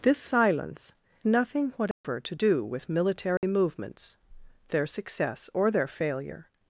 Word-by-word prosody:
This 265 +3 +6
silence 240 -5 +2 0.3
nothing 245 +4 +2
whatever 215 -2 -3
to 180 - -7
do 190 - +3
with 125 +8 -8
military 185 +2 +1
movements, 190 -4 -1 0.5
their 150 -3 +1
success 205 +7 -4
or 200 +4 +3
their 195 - +2
failure. 150 -1 -5
195 Hz, 125 wpm, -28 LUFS, 165-225 Hz, 0.5 s, This